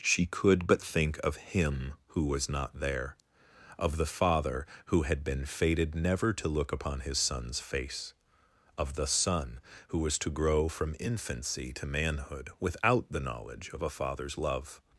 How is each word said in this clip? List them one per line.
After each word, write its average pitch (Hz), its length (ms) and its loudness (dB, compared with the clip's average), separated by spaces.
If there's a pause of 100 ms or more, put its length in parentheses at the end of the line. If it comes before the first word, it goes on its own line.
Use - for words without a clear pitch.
She - 220 4
could 90 420 4
but - 140 6
think 78 420 0
of 76 140 2
him 69 560 0 (140)
who 80 180 0
was 71 240 0
not 69 300 -4
there; 67 380 -4 (600)
of 78 200 2
the 80 80 2
father 71 600 2 (220)
who 85 160 4
had 73 200 0
been 67 220 -2
fated 80 500 2
never 92 380 2
to - 140 -4
look 76 240 0
upon 69 300 -4
his 69 180 -2
son's 62 400 -2
face; - 560 -6 (640)
of 71 160 -2
the 71 120 0
son 69 540 0 (280)
who - 120 -2
was 78 200 0
to 87 100 -2
grow 78 380 4
from 78 320 -2
infancy 64 760 -4
to - 120 -6
manhood 73 640 -2 (100)
without 110 520 0
the 78 80 -2
knowledge 58 500 -8
of 71 120 -8
a 82 80 0
father's 67 480 -4
love. 67 440 -4 (160)